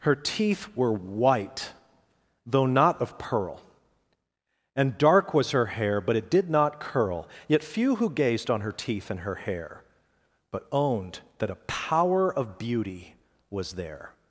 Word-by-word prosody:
Her 145 -2 +4
teeth 200 +7 -1
were 125 -3 +2
white, 105 +2 0 0.7
though 135 +2 +3
not 130 +1 +5
of - - -4
pearl, - - -4 1.1
And 135 -1 +1
dark 160 +6 +6
was 145 -1 +3
her 120 -5 +3
hair, 100 0 -1
but 115 - 0
it 110 - -2
did 180 +1 +3
not 150 -1 +3
curl; 90 - -2 0.2
Yet 155 0 +3
few 230 +12 0
who 230 0 +1
gazed 115 - 0
on 115 -4 +1
her 105 +1 -5
teeth 105 -1 -6
and 95 -5 -7
her 95 0 -5
hair, 85 -2 -8 0.7
But - - -8
owned 120 -11 -1 0.2
that - - -3
a - - -7
power 180 +3 +1
of 110 -9 -4
beauty 105 -6 -5 0.3
was 95 -2 -6
there. 90 -4 -11
125 Hz, 155 wpm, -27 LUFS, 100-150 Hz, 1.1 s, dark